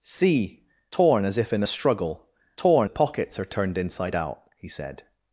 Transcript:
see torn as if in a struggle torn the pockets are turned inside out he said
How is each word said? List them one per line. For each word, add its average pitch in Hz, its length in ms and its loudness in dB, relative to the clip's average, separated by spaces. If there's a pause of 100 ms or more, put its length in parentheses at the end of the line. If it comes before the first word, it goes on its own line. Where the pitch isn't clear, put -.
see 147 600 0 (240)
torn 139 360 4
as 98 120 0
if 113 160 -2
in 104 100 0
a 101 60 0
struggle 85 640 -2 (260)
torn 143 360 2
the 101 100 -4
pockets - 460 -2
are 95 60 -6
turned 95 300 -4
inside 90 380 -4
out 80 420 -6
he - 120 -16
said 69 340 -8 (300)